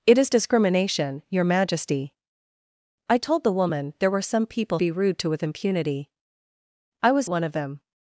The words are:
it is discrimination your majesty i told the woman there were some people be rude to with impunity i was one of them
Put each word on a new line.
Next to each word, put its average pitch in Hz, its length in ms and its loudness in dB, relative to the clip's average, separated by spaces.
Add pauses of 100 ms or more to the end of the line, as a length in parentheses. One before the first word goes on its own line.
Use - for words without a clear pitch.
it 233 120 8
is 269 120 2
discrimination 185 1000 0
your 180 140 0
majesty 175 680 -2 (920)
i 240 100 2
told 311 260 -2
the 214 80 2
woman 160 480 -2
there 190 100 2
were 196 120 -2
some 220 240 -2
people 214 340 -4
be 170 140 0
rude 185 280 -2
to 160 120 -2
with 156 120 -4
impunity 151 680 -4 (920)
i 247 100 4
was 277 160 0
one 170 160 -2
of 156 80 -4
them 143 300 -6 (180)